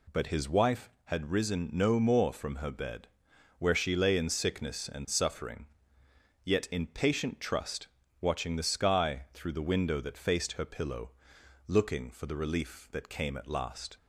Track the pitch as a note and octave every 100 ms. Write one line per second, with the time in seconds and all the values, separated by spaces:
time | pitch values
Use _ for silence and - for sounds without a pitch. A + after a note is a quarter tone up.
0 | - E2+ C#2+ D#2+ C#2 F#2 A#2+ A#2+ - _
1 | - E2+ D2 G2 G#2+ F#2 E2+ F2 G2+ A#2
2 | A2+ A#2+ E2 - D2 C#2+ D2+ C2 C2+ A1+
3 | - _ _ _ _ _ F2 E2+ - F2
4 | F#2+ F#2 E2 - F#2+ - C#2+ - - C#2
5 | C#2 - D#2+ - A#1+ A#1+ C#2 _ _ _
6 | _ _ _ _ F2+ F#2 - F2+ D#2+ -
7 | C#3+ C#3+ C3 - - D2+ - - - _
8 | _ _ F2 E2 E2+ E2 D#2+ - G2 F#2+
9 | D#2+ C2+ - - E2+ D#2 D#2 F#2 F2 D2
10 | C2 - - F2 - - D#2 - D2+ A#1+
11 | A1+ _ - - - - - F#2+ - D2
12 | B1 - D2 D2+ D2+ E2+ D2+ - - D#2
13 | - - D2 C2+ - C#2+ A#1+ - - -